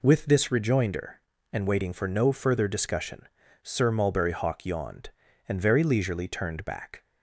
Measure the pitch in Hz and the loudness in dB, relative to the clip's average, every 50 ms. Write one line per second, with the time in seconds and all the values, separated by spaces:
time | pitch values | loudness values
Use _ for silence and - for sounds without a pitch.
0 | - 127 156 151 - 143 147 135 - - 127 117 104 110 127 135 120 104 85 71 | 8 6 6 6 6 4 4 4 4 0 0 0 2 2 2 2 2 0 -2 -6
1 | - - - _ _ _ _ _ _ _ - 107 98 95 101 101 95 90 87 - | -8 -10 -18 _ _ _ _ _ _ _ -6 -2 0 0 0 0 0 -4 -4 -4
2 | 101 92 92 107 120 139 135 - - 135 127 110 107 98 104 101 - - - 80 | -4 -2 0 2 2 2 2 0 0 0 2 2 0 0 0 -4 -2 -2 -4 -4
3 | - - - - - - _ _ _ _ _ _ _ - - - 127 117 113 110 | -4 -8 -12 -16 -18 -20 _ _ _ _ _ _ _ -10 -2 0 0 2 2 2
4 | 104 101 90 95 87 85 85 - 87 82 78 - - 90 85 80 71 55 50 50 | 0 2 2 0 0 0 -2 -2 -4 -4 -4 -4 -6 -6 -4 -4 -6 -8 -12 -14
5 | - - _ _ _ _ _ _ _ - 104 90 90 107 113 143 165 160 131 107 | -16 -18 _ _ _ _ _ _ _ -6 -6 0 2 4 4 4 4 4 2 2
6 | 90 92 87 87 90 92 - - 95 85 80 80 - - - - - - - - | 2 -2 -4 -4 -4 -6 -6 -6 -4 -6 -6 -6 -8 -8 -10 -10 -12 -16 -18 -20
7 | _ _ _ _ | _ _ _ _